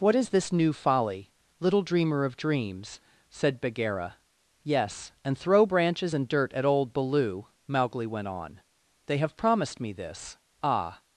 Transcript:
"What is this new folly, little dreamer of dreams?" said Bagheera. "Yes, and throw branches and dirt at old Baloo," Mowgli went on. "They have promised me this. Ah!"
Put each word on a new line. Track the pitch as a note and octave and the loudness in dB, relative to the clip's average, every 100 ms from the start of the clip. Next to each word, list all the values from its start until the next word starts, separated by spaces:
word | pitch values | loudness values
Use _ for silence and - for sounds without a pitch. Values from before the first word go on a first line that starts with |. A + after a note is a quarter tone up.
"What | G3 | 4
is | A#3+ A#3 | 2 2
this | F#3+ - | 0 2
new | F3 D#3+ | 2 2
folly, | D3 D3 C3 A2 F#2+ G2+ _ _ _ | 2 2 2 2 -4 -12 _ _ _
little | F3+ G3+ | 2 2
dreamer | F3 F3 D#3+ D3 | 2 2 2 2
of | C#3 | 0
dreams?" | B2 D#3 C#3+ G#2+ F#2 G#2 - _ _ _ | -2 -2 0 -2 -6 -14 -18 _ _ _
said | - D3 C3 | 0 0 0
Bagheera. | B2+ A2+ A2 G2 F2 - _ _ _ _ | -6 -2 -2 -2 -6 -10 _ _ _ _
"Yes, | D3 C#3 G#2 - - _ | -2 0 0 -6 -16 _
and | C#3 C3 | -6 -4
throw | F3 G3+ G#3+ | 4 4 6
branches | F#3 E3+ E3+ F3+ | 4 2 0 -2
and | D3+ B2+ | -2 0
dirt | D3 C3 | 0 0
at | C3 | 0
old | C3+ C#3 C3 | 2 2 0
Baloo," | C#3+ C3 D3 A#2 F#2 A2 _ - | -2 0 0 0 -4 -12 _ -4
Mowgli | C#3 B2 C3 A2+ | -2 0 -2 -6
went | G#2+ G2+ | -6 -6
on. | F#2 D#2+ G2 _ _ _ _ - | -8 -10 -16 _ _ _ _ -4
"They | C#3+ | -2
have | D#3 - | -2 0
promised | A3+ A3+ D#3+ - | 0 0 -2 -6
me | A2+ | -8
this. | F#2+ E2+ - - - _ _ | -8 -10 -12 -16 -18 _ _
Ah!" | D3 A#2 E2+ - _ | -2 0 -2 -10 _